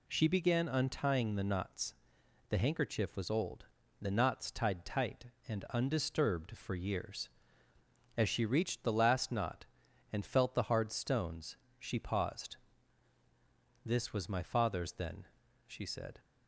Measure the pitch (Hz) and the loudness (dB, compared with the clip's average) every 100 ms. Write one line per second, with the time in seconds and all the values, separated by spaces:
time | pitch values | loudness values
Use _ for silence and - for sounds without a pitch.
0 | _ - 160 185 175 170 170 131 131 - | _ 2 4 4 4 4 2 2 0 0
1 | 139 135 113 101 98 95 - - - - | 0 2 2 0 2 0 -2 -6 -8 -8
2 | _ _ _ _ _ 98 123 160 143 - | _ _ _ _ _ 0 2 0 -2 -2
3 | 98 - 92 110 92 - - _ _ _ | -2 -4 -2 0 -2 -6 -18 _ _ _
4 | 101 101 127 - - - 110 90 - - | -2 2 2 0 -8 -2 0 0 -4 -2
5 | 120 - - _ - 104 - 117 131 156 | -2 -6 -20 _ -6 -6 -2 -2 0 0
6 | - - 131 85 82 - - 92 92 95 | -2 0 2 0 -4 -14 -6 -4 -2 -2
7 | - - - _ _ _ _ _ _ _ | -4 -12 -12 _ _ _ _ _ _ _
8 | _ - 107 - 110 135 185 - 120 110 | _ 0 2 2 2 2 0 -2 0 4
9 | 113 127 - 113 85 - - _ _ _ | 4 4 0 -2 -2 -6 -20 _ _ _
10 | _ 104 - 131 127 - 110 113 110 - | _ -6 2 2 4 0 2 2 2 -4
11 | - 127 85 82 - - _ _ - 120 | -2 0 0 -4 -10 -16 _ _ -6 -4
12 | - 107 90 - - - _ _ _ _ | 0 0 0 -4 -14 -16 _ _ _ _
13 | _ _ _ _ _ _ _ _ 113 120 | _ _ _ _ _ _ _ _ -2 -2
14 | - 104 90 95 85 120 117 95 85 - | 0 -4 -2 -4 0 2 2 0 -4 -4
15 | 85 87 92 _ _ _ _ - 98 87 | -6 -6 -14 _ _ _ _ -10 -8 -8
16 | 50 - _ _ | -10 -12 _ _